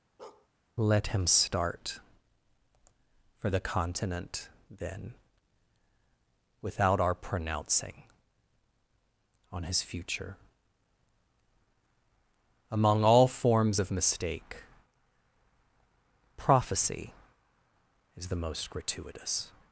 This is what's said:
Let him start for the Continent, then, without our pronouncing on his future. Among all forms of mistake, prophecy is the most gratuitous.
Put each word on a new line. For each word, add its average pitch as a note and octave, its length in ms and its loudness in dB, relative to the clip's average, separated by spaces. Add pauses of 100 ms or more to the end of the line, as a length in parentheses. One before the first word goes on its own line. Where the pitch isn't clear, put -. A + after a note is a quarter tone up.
(800)
Let G#2+ 280 4
him F#2+ 180 0
start - 720 0 (1400)
for - 140 -4
the F#2 100 0
Continent, F2 880 -4 (200)
then, F#2+ 460 -10 (1500)
without G2 400 2
our F2+ 140 2
pronouncing - 880 -4 (1500)
on F#2 120 -8
his F2 180 -2
future. - 560 -8 (2250)
Among G#2+ 320 4
all A#2+ 240 10
forms A2 540 2
of G2 140 -2
mistake, - 720 -4 (1800)
prophecy - 760 0 (1040)
is F2+ 120 -12
the F2+ 80 -2
most E2 340 -4
gratuitous. - 840 -8 (180)